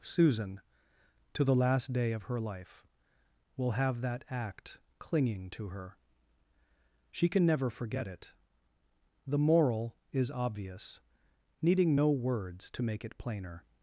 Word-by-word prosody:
Susan 110 - +2 0.7
to 145 - +2
the 135 -1 +5
last 125 0 +3
day 120 -2 +1
of 110 -2 -4
her 125 -2 -3
life 100 -5 -8 0.7
will 125 -1 0
have 130 +1 0
that 125 0 -3
act 120 -6 -7 0.2
clinging 115 - -1
to 105 +1 -8
her. 95 0 -11 1.1
She 175 - +2
can 180 0 +4
never 155 -6 +3
forget 120 +1 -5
it. 95 -2 -13 1.0
The 145 +2 +1
moral 145 -7 +4 0.2
is 130 -1 +1
obvious, 105 -8 -5 0.6
needing 175 -2 +5
no 145 +1 +5
words 120 -10 -2
to 125 - -5
make 110 -1 -3
it 115 - -10
plainer. 90 -8 -8
125 Hz, 135 wpm, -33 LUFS, 105-135 Hz, 1.1 s, the